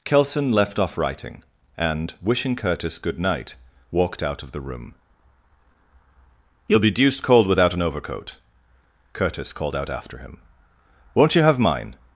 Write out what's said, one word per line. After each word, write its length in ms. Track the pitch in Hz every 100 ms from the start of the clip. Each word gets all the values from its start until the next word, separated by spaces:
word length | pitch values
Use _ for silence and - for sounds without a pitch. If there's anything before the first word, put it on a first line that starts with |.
Kelson 480 | - 143 143 151 139
left 280 | 107 101 -
off 180 | 92 -
writing, 460 | 73 69 60 - _ _ _ -
and, 380 | 82 78 82 -
wishing 340 | 90 123 135
Curtis 420 | 123 98 85 82 -
good 220 | 87 85
night, 360 | 95 76 - - - _ _
walked 320 | 85 90 -
out 180 | 76 71
of 100 | 67
the 100 | 78
room. 340 | 67 62 58 - _ _ _ _ _ _ _ _ _ _ _ _ _ _ _ _ -
"You'll 200 | 110 107
be 40 |
deuced 320 | 110 135 135
cold 240 | - 123 95
without 260 | 92 90
an 80 | 87
overcoat," 560 | 85 69 69 55 - - _ _ _ _ _ _ _
Curtis 400 | - 92 - 69
called 220 | - 73
out 140 | 69 71
after 280 | 64 - 64
him. 220 | 65 - _ _ _ _ _ _ _
"Won't 220 | 113 156
you 80 | 170
have 160 | 156 131
mine?" 360 | 101 65 53 - _